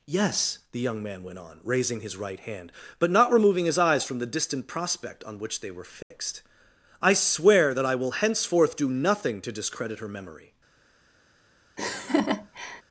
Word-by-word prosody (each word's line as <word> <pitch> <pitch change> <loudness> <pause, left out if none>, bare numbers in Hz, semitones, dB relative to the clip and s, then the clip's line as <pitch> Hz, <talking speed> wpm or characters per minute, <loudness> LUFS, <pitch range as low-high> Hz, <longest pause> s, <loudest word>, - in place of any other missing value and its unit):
"Yes," 185 +5 0
the 120 - -8
young 115 -4 -4
man 100 -3 -10
went 90 0 -14
on, 80 -3 -18
raising 125 -2 -1
his 105 -4 -9
right 100 -2 -9
hand, 95 -6 -12 0.3
but 170 +1 +1
not 240 +5 +6
removing 205 -6 +5
his 165 0 +1
eyes 160 -6 +4
from 130 - -6
the 120 - -4
distant 140 0 -3
prospect 175 +2 -5
on 110 -1 -13
which 110 +2 -6
they - - -10
were 90 -1 -14
fixed, - - -10 0.6
"I 185 +2 +7
swear 190 -5 +5
that 135 +1 0
I 130 - +1
will 130 0 -3
henceforth 215 -7 +2
do 145 -2 0
nothing 130 - -1
to 120 - -8
discredit 110 0 -6
her 110 -1 -10
memory. 95 -7 -15
130 Hz, 165 wpm, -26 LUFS, 105-175 Hz, 0.6 s, I